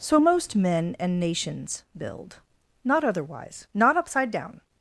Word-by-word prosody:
So 305 0 +5
most 340 -2 +4
men 175 -4 +1
and 180 0 -1
nations 170 -1 -4
build, - - -12 0.5
not 295 +5 +3
otherwise, 175 - -5
not 235 +9 +6
upside 270 -8 0
down. - - -8
225 Hz, 135 wpm, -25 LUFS, -, 0.5 s, not